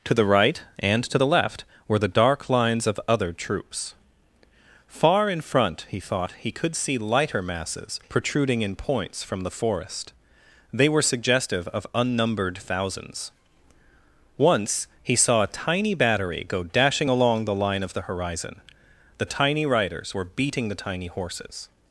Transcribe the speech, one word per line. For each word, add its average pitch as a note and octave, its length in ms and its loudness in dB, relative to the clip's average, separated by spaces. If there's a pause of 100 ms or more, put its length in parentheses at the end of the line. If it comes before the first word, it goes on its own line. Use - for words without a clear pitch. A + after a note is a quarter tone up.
To - 80 0
the A2+ 120 4
right G2+ 360 6 (180)
and G#2 260 0
to - 140 -2
the C3 80 4
left D3 380 0 (220)
were G#2+ 120 2
the G2+ 100 2
dark A#2+ 400 4
lines A#2 380 2
of G#2+ 200 0
other G2+ 260 2
troops. - 640 -8 (920)
Far G3+ 440 2
in E3+ 100 -4
front A2 480 0
he G2+ 120 -6
thought F2+ 320 -4
he - 180 -6
could E3 240 -4
see C#3 240 -2
lighter A2+ 440 0
masses F2 680 -8
protruding B2+ 540 0
in G2 140 -2
points - 460 -4
from G2 200 -6
the F2+ 100 -4
forest. G2 600 -4 (600)
They B2+ 160 4
were D3+ 140 4
suggestive A#2+ 680 0
of G#2 260 -4
unnumbered A2+ 640 0
thousands. - 720 -6 (1080)
Once C3 480 2 (160)
he B2 140 0
saw A#2 260 4
a G2 120 -2
tiny G3 400 -2
battery G#2 500 0
go F#2 180 -4
dashing C3 480 2
along A#2+ 360 4
the G#2 100 0
line G2 280 0
of F#2 100 -6
the G2 100 -6
horizon. F2 580 -6 (580)
The - 60 -2
tiny D3 420 0
riders G#2 480 0
were F#2+ 120 -2
beating C3 440 -2
the G2+ 60 -4
tiny F2+ 320 -6
horses. - 640 -10 (220)